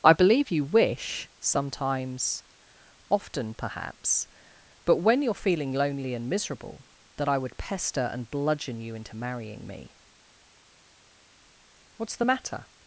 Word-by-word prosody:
I 160 Hz, -, +12 dB
believe 210 Hz, -, +6 dB
you 155 Hz, -4 st, +2 dB
wish 195 Hz, +11 st, +2 dB
sometimes 135 Hz, -2 st, 0 dB, 0.7 s
often, 110 Hz, -, -1 dB
perhaps, -, -, 0 dB, 0.6 s
but -, -, +6 dB
when 230 Hz, +9 st, +5 dB
you're 245 Hz, -6 st, +1 dB
feeling 165 Hz, -10 st, 0 dB
lonely 140 Hz, -2 st, -1 dB
and 120 Hz, 0 st, -5 dB
miserable 200 Hz, +3 st, -4 dB, 0.4 s
that 145 Hz, -1 st, 0 dB
I 140 Hz, -, +4 dB
would 130 Hz, -1 st, -5 dB
pester 145 Hz, -10 st, -2 dB
and 120 Hz, -1 st, -8 dB
bludgeon 145 Hz, -4 st, -1 dB
you 115 Hz, 0 st, -8 dB
into 110 Hz, 0 st, -12 dB
marrying 115 Hz, -2 st, -7 dB
me.... -, -, -13 dB, 2.1 s
What's 225 Hz, -1 st, -5 dB
the 235 Hz, -, +1 dB
matter?" 255 Hz, +2 st, 0 dB
140 Hz, 125 wpm, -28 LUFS, 125-185 Hz, 2.1 s, I